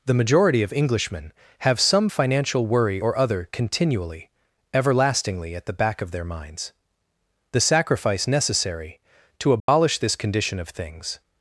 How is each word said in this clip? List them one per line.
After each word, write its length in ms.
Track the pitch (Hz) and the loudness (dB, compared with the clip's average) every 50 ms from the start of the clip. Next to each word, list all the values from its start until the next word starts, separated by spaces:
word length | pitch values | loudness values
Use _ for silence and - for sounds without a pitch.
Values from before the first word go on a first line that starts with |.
| _ | _
The 120 | - 123 | 2 2
majority 480 | 123 120 110 135 170 208 185 135 117 104 | 2 4 4 6 6 6 6 4 2 0
of 100 | 101 - | 0 0
Englishmen 580 | 139 151 139 120 104 - - 98 80 76 80 _ _ _ _ _ _ | 0 0 2 0 -2 -2 -4 -8 -12 -12 -16 _ _ _ _ _ _
have 200 | - 131 127 - | 2 2 2 4
some 300 | - - - 202 214 | 2 2 2 2 2
financial 580 | 202 - - 139 127 131 139 139 - - 131 117 | 2 0 0 0 2 2 0 0 0 0 0 0
worry 360 | 104 117 120 117 104 95 95 | 2 2 2 2 2 0 0
or 180 | 110 113 - | -2 -2 0
other 320 | 120 135 117 107 92 85 _ | 0 0 0 0 -4 -4 _
continually, 760 | - - 120 107 - - 170 160 131 98 87 82 80 80 - _ _ _ _ _ _ _ _ _ | -4 -4 -4 -4 -2 0 0 0 0 0 -2 -6 -10 -14 -16 _ _ _ _ _ _ _ _ _
everlastingly 840 | - 131 127 139 127 127 131 139 123 - - - 95 90 82 82 85 | -2 2 2 4 4 4 4 2 2 -2 -2 -4 -4 -4 -8 -8 -10
at 100 | 87 _ | -8 _
the 80 | - 92 | -8 -2
back 300 | - 107 110 107 - 101 | 0 -2 -2 0 -4 -8
of 80 | 87 | -8
their 140 | 90 90 85 | -6 -8 -6
minds. 460 | 85 82 80 78 76 78 - - - _ _ _ _ _ _ _ _ _ _ _ _ _ _ _ _ | -8 -8 -10 -12 -14 -12 -12 -14 -14 _ _ _ _ _ _ _ _ _ _ _ _ _ _ _ _
The 100 | - 123 | -2 0
sacrifice 680 | - - 156 160 165 - 139 - - 113 101 92 - | 2 4 2 2 2 0 -2 0 2 0 0 0 -2
necessary 720 | 120 131 147 - - 104 - - 101 85 82 80 76 - _ _ _ _ _ _ _ _ _ | 0 0 0 0 0 -2 -2 -2 -4 -6 -8 -10 -14 -16 _ _ _ _ _ _ _ _ _
to 140 | - 143 127 | 2 2 2
abolish 440 | 110 - - 139 160 165 151 - | 2 4 2 4 4 4 2 0
this 180 | - - 110 - | -2 -2 -2 -2
condition 440 | - - 107 98 110 101 - 98 92 | -2 -4 -2 0 0 -2 -2 -4 -6
of 100 | 85 - | -8 -8
things 500 | - - 85 78 80 82 82 - - - _ _ _ _ | -10 -10 -10 -10 -12 -12 -12 -12 -12 -12 _ _ _ _